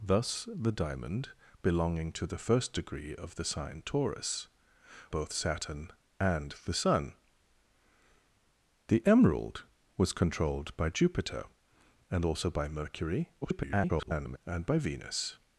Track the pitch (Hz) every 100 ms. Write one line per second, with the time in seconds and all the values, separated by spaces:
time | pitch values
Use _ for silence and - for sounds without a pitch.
0 | 101 98 117 - - 208 113 104 78 67
1 | 60 104 139 - - - 95 85 82 82
2 | 80 - 87 92 - 123 - - - 71
3 | 76 76 85 - - - 69 76 - 143
4 | 127 - - - - _ _ _ - -
5 | - 80 76 - 85 76 - 76 80 -
6 | _ _ 95 80 71 - - 87 190 120
7 | 71 - _ _ _ _ _ _ _ _
8 | _ _ _ _ _ _ _ _ - 117
9 | 196 233 214 62 57 - - _ _ -
10 | 92 - 87 - 80 71 73 - 80 -
11 | 175 - - 58 - _ _ _ _ _
12 | _ 90 85 80 90 76 73 76 73 -
13 | 80 104 170 _ - - - 101 - 80
14 | - 80 67 65 - 87 82 160 120 67
15 | - - - - _